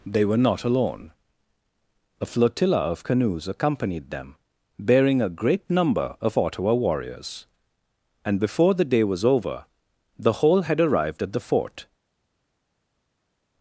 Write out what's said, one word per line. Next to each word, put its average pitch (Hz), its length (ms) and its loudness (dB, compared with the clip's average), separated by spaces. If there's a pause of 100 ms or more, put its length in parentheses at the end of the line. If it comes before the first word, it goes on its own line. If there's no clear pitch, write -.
They 104 200 2
were 104 120 2
not 117 260 2
alone. 113 480 -2 (1080)
A 104 60 -4
flotilla 120 540 0
of 82 260 -4
canoes 104 440 -2
accompanied 95 600 -4
them, 69 260 -12 (420)
bearing 127 440 4
a 98 80 0
great 117 400 -2
number 143 520 0
of 113 160 0
Ottawa 95 360 0
warriors; 71 720 -4 (800)
and 101 160 0
before 165 340 2
the 175 120 0
day 120 180 2
was 98 220 -2
over, 92 400 0 (520)
the 110 160 2
whole 175 280 2
had 156 180 -2
arrived 90 440 0
at 95 80 -6
the 123 80 -4
fort. - 480 -4 (1700)